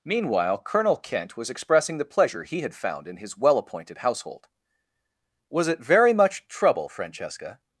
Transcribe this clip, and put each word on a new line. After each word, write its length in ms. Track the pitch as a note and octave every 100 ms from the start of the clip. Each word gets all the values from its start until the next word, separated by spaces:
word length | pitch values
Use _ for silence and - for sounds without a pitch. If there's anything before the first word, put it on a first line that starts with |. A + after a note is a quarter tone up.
Meanwhile 600 | D#3 A3+ F3 F#2+ F2 G2
Colonel 340 | - G#3 G#3+ D3+
Kent 400 | - A2 E2+ -
was 120 | A#2
expressing 480 | B2+ - D#3+ - D#3
the 160 | D3
pleasure 300 | - D#3 F2
he 180 | - F3
had 120 | C3+
found 340 | - G2 D2 D2+
in 100 | F2+
his 200 | G#2 G2
well 200 | C3+ C3
appointed 420 | - F2 D#2+ -
household. 480 | B2 - - - _ _ _ _ _ _ _ _ _ _ _
"Was 200 | D#3 E3
it 120 | D#3+
very 320 | A#2+ F#3+ A#3+
much 360 | G#3+ G3 - _
trouble, 420 | - F#3 E2 D2
Francesca?" 720 | - F2 - D#2+ - D#2 G#2+ _ _